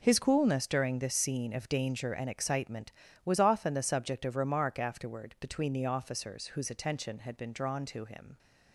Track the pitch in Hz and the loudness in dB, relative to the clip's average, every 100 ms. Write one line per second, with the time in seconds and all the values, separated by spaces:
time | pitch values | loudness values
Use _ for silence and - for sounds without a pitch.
0 | - 233 - 277 269 135 - 143 131 127 | 6 6 6 6 6 2 2 2 2 0
1 | 127 - - 131 120 123 - 135 131 127 | 0 0 0 -2 -2 -4 -2 0 0 -2
2 | 127 107 127 - - 135 127 113 107 - | -2 -2 -6 -4 0 0 -2 -8 -10 -16
3 | - - - 185 202 220 165 143 131 135 | -20 -8 0 6 6 6 2 0 0 0
4 | 120 131 135 127 135 147 139 - 120 - | 0 -4 -2 0 0 2 0 0 -4 -4
5 | 123 113 117 - 139 - 151 135 127 131 | -8 -8 -12 -12 -10 -4 -2 0 0 -2
6 | - 123 107 - - 147 123 117 156 151 | -4 -8 -8 -10 -8 -6 -6 -4 -4 -4
7 | - 107 113 117 117 113 135 135 139 113 | -6 -8 -10 -8 -10 -4 -4 -4 -6 -8
8 | 110 - - 135 _ _ _ | -10 -12 -18 -20 _ _ _